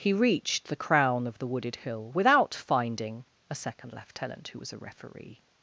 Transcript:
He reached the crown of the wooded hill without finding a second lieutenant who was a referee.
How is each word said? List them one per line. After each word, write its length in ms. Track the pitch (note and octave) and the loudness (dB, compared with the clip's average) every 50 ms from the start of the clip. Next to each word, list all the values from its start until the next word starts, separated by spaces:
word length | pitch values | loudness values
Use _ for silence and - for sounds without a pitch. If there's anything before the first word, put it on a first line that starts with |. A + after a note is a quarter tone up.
He 120 | - G3+ G3 | 2 2 4
reached 520 | G3 A#3+ B3 F#3+ - _ - - - _ | 4 6 4 4 2 _ -2 -4 -4 _
the 100 | - D3+ | -6 -6
crown 520 | - - - D#3+ D3 C#3 C3 B2 B2 A#2+ | -6 0 4 4 6 6 4 2 0 -2
of 100 | A#2+ A2 | -4 -6
the 80 | - C3 | -6 -4
wooded 300 | B2 B2+ B2+ A2 A#2+ A#2+ | -4 -4 -4 -4 -6 -8
hill 340 | - - C3+ A2+ A2 A2 A2+ C3 | -8 -8 -8 -8 -6 -8 -4 -2
without 400 | F3 G3 B3 C#4+ C#4+ G#3+ - - | 2 4 6 6 6 4 2 -4
finding 680 | - - - C#3+ B2 A#2+ A#2 A#2 G#2+ A2+ A2 A2 A#2 B2+ _ _ _ _ _ | -14 -2 2 2 2 2 0 -2 -4 -4 -6 -6 -10 -14 _ _ _ _ _
a 20 | D3+ | -10
second 400 | - - C3 - - - B2 A#2 | -8 -8 -10 -10 -10 -16 -16 -14
lieutenant 540 | A#2 - _ - - C3 B2 - - - | -16 -16 _ -10 -10 -8 -8 -8 -12 -14
who 100 | - - | -14 -14
was 160 | A#2 - - | -12 -12 -12
a 60 | A#2 | -12
referee. 640 | G#2+ G#2+ G2 - _ - - - - - - A2+ _ _ _ _ _ | -12 -14 -16 -16 _ -18 -18 -16 -16 -16 -16 -18 _ _ _ _ _